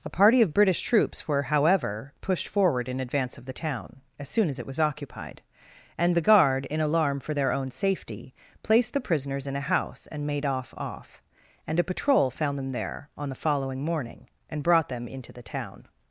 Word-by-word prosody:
A -, -, -6 dB
party 215 Hz, +7 st, +6 dB
of 190 Hz, -9 st, +3 dB
British 195 Hz, -2 st, +4 dB
troops 230 Hz, -3 st, +1 dB
were, 140 Hz, -2 st, +1 dB
however, 145 Hz, -, +1 dB
pushed 185 Hz, -2 st, -1 dB
forward 160 Hz, -, +1 dB
in 130 Hz, +1 st, -3 dB
advance 130 Hz, 0 st, -2 dB
of 125 Hz, -, -14 dB
the 130 Hz, -, -7 dB
town, 135 Hz, -3 st, -5 dB, 0.2 s
as 145 Hz, -1 st, -4 dB
soon 220 Hz, -4 st, +2 dB
as 140 Hz, -, -4 dB
it 125 Hz, -, -6 dB
was 135 Hz, +3 st, -7 dB
occupied; 150 Hz, -3 st, -3 dB, 0.5 s
and 175 Hz, +1 st, +2 dB
the 170 Hz, -, +1 dB
guard, 140 Hz, -11 st, +6 dB
in 155 Hz, +1 st, 0 dB
alarm 150 Hz, -2 st, +1 dB
for 150 Hz, +2 st, -5 dB
their 140 Hz, -2 st, +1 dB
own 135 Hz, -1 st, -2 dB
safety, 130 Hz, -, -3 dB, 0.3 s
placed 225 Hz, +2 st, +4 dB
the 280 Hz, -, 0 dB
prisoners 140 Hz, -, 0 dB
in 140 Hz, 0 st, -4 dB
a 140 Hz, -, -2 dB
house 175 Hz, +6 st, -1 dB
and 150 Hz, -1 st, -6 dB
made 145 Hz, 0 st, -2 dB
off 130 Hz, -3 st, -2 dB
off; -, -, -9 dB, 0.5 s
and 160 Hz, +2 st, 0 dB
a -, -, +5 dB
patrol 185 Hz, -, +2 dB
found 140 Hz, +1 st, -2 dB
them 135 Hz, -1 st, -4 dB
there, 145 Hz, +3 st, -6 dB
on 145 Hz, -1 st, -5 dB
the 135 Hz, -, -8 dB
following 135 Hz, -3 st, -1 dB
morning, 155 Hz, -7 st, -4 dB, 0.2 s
and 150 Hz, -1 st, -4 dB
brought 165 Hz, -2 st, +4 dB
them 120 Hz, -2 st, -5 dB
into 130 Hz, 0 st, -9 dB
the 125 Hz, -, -13 dB
town. -, -, -7 dB
145 Hz, 205 wpm, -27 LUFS, 135-170 Hz, 0.5 s, party